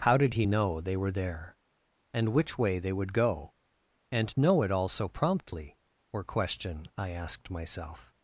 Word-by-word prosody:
How 120 +1 +7
did 135 -3 +4
he 115 -2 +2
know 100 -5 +2
they 95 +3 -3
were 95 +1 0
there, 90 -3 -5 0.6
and 115 -1 +2
which 155 +4 +2
way 95 -7 +2
they 95 +1 -2
would 95 0 -3
go, 110 -10 +1 0.6
and 110 -2 0
know 160 +3 +7
it 95 - 0
all 95 0 +2
so 100 0 -1
promptly? 90 - -2 0.3
were - - -5
question 80 -2 -3
I 95 -2 -4
asked 85 0 -8
myself. 85 -3 -5
95 Hz, 175 wpm, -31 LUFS, 90-115 Hz, 0.6 s, How